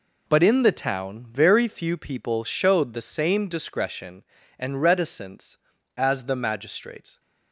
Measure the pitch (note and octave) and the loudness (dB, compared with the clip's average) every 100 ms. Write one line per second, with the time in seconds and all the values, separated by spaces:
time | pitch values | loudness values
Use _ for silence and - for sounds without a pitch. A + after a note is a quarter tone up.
0 | _ _ _ D3+ F3+ B3+ A#3+ - C3+ F#2+ | _ _ _ 6 6 6 4 2 -4 -4
1 | F#2+ G#2+ A#2 A#2+ E3 A3 A#3+ - E3 E3+ | -6 -10 -10 4 6 6 2 -4 -4 -4
2 | - B2+ - A2+ A2+ - F#3+ F#3+ C3 A#2 | -6 -6 -2 -2 -2 0 2 4 2 -2
3 | - - D#3+ G#3 G3+ E3 - - F#2+ - | -4 -2 0 0 -2 -4 -4 -2 -4 -6
4 | F#2 F#2 _ _ _ _ C3 C3+ E3 F3+ | -12 -16 _ _ _ _ -6 0 2 2
5 | E3 - G2 G2 - - _ _ _ - | 0 -4 -8 -12 -16 -16 _ _ _ -2
6 | C3+ C3+ B2 C3 A#2+ G#2+ A2 - - - | 0 0 -2 -2 -2 -4 -6 -8 -8 -16
7 | - - _ _ _ | -18 -20 _ _ _